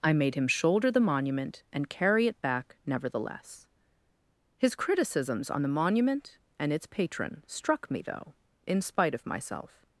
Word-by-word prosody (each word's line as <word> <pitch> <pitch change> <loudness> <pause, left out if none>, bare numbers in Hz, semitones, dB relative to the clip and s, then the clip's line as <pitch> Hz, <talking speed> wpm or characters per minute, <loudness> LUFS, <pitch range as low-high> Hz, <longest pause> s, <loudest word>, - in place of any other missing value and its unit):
I 155 - +6
made 140 -3 +3
him 135 -2 +1
shoulder 195 - +4
the 255 - +5
monument 135 - 0
and 145 0 -3
carry 215 +5 +4
it 230 - -3
back, 125 -3 -2
nevertheless. 130 -3 -5 0.9
His 255 -1 +3
criticisms 145 - 0
on 140 - -1
the 140 - 0
monument 225 - +1 0.2
and 150 0 0
its 155 - -3
patron 170 -5 -4
struck 310 -1 -1
me, - - -2
though, - - -10 0.3
in 190 +2 +1
spite 185 -4 +1
of - - -6
myself. - - -8
155 Hz, 155 wpm, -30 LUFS, 140-225 Hz, 0.9 s, I